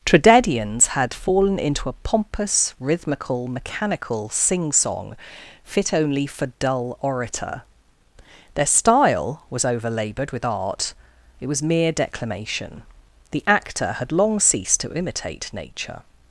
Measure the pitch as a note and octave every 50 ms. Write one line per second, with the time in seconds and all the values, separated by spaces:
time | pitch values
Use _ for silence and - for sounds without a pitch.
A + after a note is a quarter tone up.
0 | _ - - E3 - A3 A3+ B3 A#3+ G3 C#3 A2+ G#2+ G#2 G#2+ A#2 - - - C#3+
1 | B2+ B2 - - - - F#3 F#3+ G3 G3 G3 - - D3 C#3+ - - C3 - -
2 | - - - A3 G#3 _ - - G#3 G3+ - - - - - _ B2+ C3+ E3 F3
3 | - D#3 C#3+ - - - C3 B2 B2 B2+ B2 B2 - - - - G#3+ G#3 F#3 -
4 | - - A#2+ G#2+ G#2 A2 - - - - F#3+ F3+ E3+ D3+ C#3 - - A2+ F#2 F#2+
5 | F#2+ G2+ A2 - - - - - - - - - _ - - G3+ G3 - - D#3+
6 | D#3 D3 C#3 C#3 C#3+ C#3 - - D3+ C3 - _ - C3 C3 B2+ A#2+ B2 A#2+ -
7 | - C#3 C3 B2+ A#2+ - - - - - - C3 - _ _ _ _ _ _ _
8 | _ _ _ - - - - - - - - - C#3+ - - - - A3+ A3+ C4+
9 | C#4+ F3+ A#2+ E2+ D2 G#2+ D3 - - - - B2 - B2+ A#2+ A#2 A2+ A#2 A2+ A2+
10 | A2 G#2+ G#2 - C#3 C#3 - A#2 - A#2+ G#2+ G2 F#2+ G2 - - - - - -
11 | - - _ - _ - _ - B2+ C3 D3 C#3 D3 D#3+ E3 E3 E3 E3 D#3 -
12 | C#3 - - - B2 A2+ G2+ F#2 A2 - - - G#2 - - A2 - - - -
13 | _ _ _ _ _ _ - D3+ - - G#3 G3 - - - - A#2+ F2 - -
14 | B2+ - D#3 F3 G3+ A3 A3 G3+ - - - G#2+ F#2 - - - - - - E3
15 | F#3 D3 - - - F2+ - - - - - F#2+ D2+ - - - - - - -
16 | - _ _ _ _ _